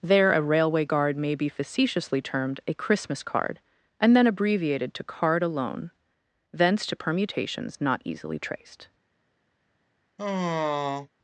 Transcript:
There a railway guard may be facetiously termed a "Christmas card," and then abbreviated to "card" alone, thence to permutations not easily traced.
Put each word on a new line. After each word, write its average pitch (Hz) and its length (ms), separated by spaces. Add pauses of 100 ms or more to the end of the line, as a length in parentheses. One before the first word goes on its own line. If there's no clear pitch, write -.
There 190 300
a 160 80
railway 156 440
guard 147 340
may 147 180
be 147 140
facetiously 165 720
termed 135 440
a 160 80
"Christmas - 480
card," - 380 (400)
and 233 160
then 247 120
abbreviated 180 680
to - 100
"card" 170 380
alone, 165 480 (640)
thence 175 340
to - 80
permutations - 880
not 139 240
easily 78 320
traced. - 520 (2250)